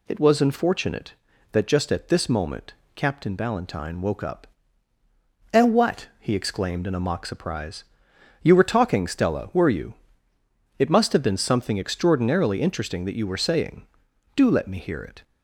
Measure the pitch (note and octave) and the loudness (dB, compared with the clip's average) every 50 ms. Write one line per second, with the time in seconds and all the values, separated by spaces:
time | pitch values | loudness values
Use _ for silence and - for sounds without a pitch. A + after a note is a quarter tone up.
0 | _ - - - D3 D3 D3 - D3 C#3 C#3 - - E3+ F#3+ - - - C#2+ - | _ -8 -4 4 4 4 4 4 2 0 0 0 -2 -2 -2 -2 -4 -6 -6 -8
1 | - - - _ _ _ _ _ _ _ - A2 G#2 - D3 C#3+ - - G2+ F2 | -12 -14 -20 _ _ _ _ _ _ _ 0 0 2 2 0 0 2 0 -4 -4
2 | - - E3+ F3 - - B2+ G#2 F2+ D2+ C2 - - - - _ _ _ _ - | 0 0 0 0 0 0 -2 -2 -2 -4 -6 -10 -12 -18 -20 _ _ _ _ -4
3 | - C#3+ C#3 - - G#2+ F#2+ F2+ G#2+ A#2+ A2 F2+ F2+ - - E2 D2+ D#2+ E2+ F2 | -4 -4 -4 -4 -8 -8 -6 -4 -4 -4 -4 -6 -6 -8 -10 -10 -8 -8 -8 -4
4 | F#2 G2+ G2+ - - C#2+ - - - _ _ _ _ _ _ _ _ _ _ _ | -4 -4 -4 -4 -6 -10 -10 -12 -16 _ _ _ _ _ _ _ _ _ _ _
5 | _ _ _ _ _ _ _ _ _ _ - A3 A#3+ A#3+ A3 A#3 A#3+ A3 - - | _ _ _ _ _ _ _ _ _ _ 4 4 4 6 4 2 2 0 -2 -10
6 | - - _ _ - - G#2+ F#2+ - - - - F#2+ F2+ F2 F2 F2+ G2 F#2 F2+ | -16 -20 _ _ -4 -2 -2 -2 -2 -4 -4 -4 -4 -2 -2 -4 -4 -4 -4 -4
7 | F2+ F2+ E2+ F2 - - - - - E2+ D#2+ D#2 D2+ D#2+ - - - _ _ _ | -2 -4 -4 -6 -8 -12 -14 -10 -8 -8 -8 -8 -8 -10 -14 -16 -20 _ _ _
8 | _ _ _ _ - _ _ _ - D3+ F3+ F3+ F#3 - - A3+ B3 A3+ - G#2 | _ _ _ _ -20 _ _ _ 6 6 8 8 6 4 4 2 2 2 2 -2
9 | F2+ - - - G#2+ E2+ D#2 C2+ A1+ - - F3+ F3 D3+ G#2+ D#2 - - - _ | -2 -4 -2 -2 -2 0 0 -4 -8 -4 0 2 2 2 2 0 -4 -10 -14 _
10 | _ _ _ _ _ _ _ _ _ _ _ _ _ _ _ _ C#3 C3+ E3 G#3+ | _ _ _ _ _ _ _ _ _ _ _ _ _ _ _ _ 0 4 4 2
11 | A3 - - F3 C3 G#2+ F#2+ G2 - - B2+ B2 - - A2 G2 F#2 - - - | 4 4 0 0 2 0 -2 -2 0 0 0 0 0 -2 -4 -4 -4 -6 -6 0
12 | - F3 D#3+ B2+ A#2+ A2+ D3+ G3 E3+ A2 G2 F#2+ C3+ F#3 - - - - - F2 | 2 2 2 2 2 0 2 2 0 0 0 0 -2 -2 -2 -4 -6 -6 -6 -4
13 | F2+ G2 - A2+ A2 F#2 F#2 - - - E3 D#3 G2 - - - - _ _ _ | -4 -4 -4 -4 -4 -4 -4 -4 -2 0 0 0 -2 -4 -8 -16 -20 _ _ _
14 | _ _ _ _ _ _ _ - C4+ A#3+ D#3+ G#2+ - F#2+ F#2+ F2+ - - E2+ B1+ | _ _ _ _ _ _ _ 2 4 4 4 2 0 -2 -10 -8 -8 -8 -8 -8
15 | G#1 - - - _ _ _ _ | -10 -14 -18 -20 _ _ _ _